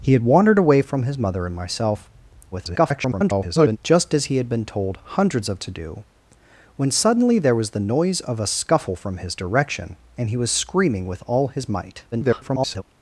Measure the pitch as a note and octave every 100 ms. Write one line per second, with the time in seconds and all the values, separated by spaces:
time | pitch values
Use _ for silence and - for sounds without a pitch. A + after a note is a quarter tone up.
0 | - C3 A#2 D#3 G#3+ G#3 E3 C#3 C3+ C3+
1 | B2 C#3 G2 F#2 F2+ F2 F2+ - A2+ G#2
2 | - - - - - F2+ - F2+ D#3+ C#3+
3 | C3 G2+ G2 G2+ F2+ E3 D3 A2 - E3+
4 | - D3+ - C3+ A#2+ A#2 G#2+ G#2 F#2+ F2+
5 | - - G3 B2+ G#2 F#2+ - F#2 D#2+ F#2
6 | - _ _ _ _ - _ - C#3 -
7 | G#3+ A#3+ A#3+ A#3 C#3 A#2 A2 G#2+ G2+ C3
8 | F3+ F3+ - A2+ G#2 - - D#3+ - F2+
9 | G2+ F2+ F2+ - F#2 A#2+ D3 - E2+ -
10 | _ - A#2 B2 A#2+ - - F#3 F#3 G2+
11 | F#2 F2+ - A#2+ C#3 C#3+ B2 F#2+ F2+ -
12 | - A#2 A#2+ A2+ - C3 C3 - - _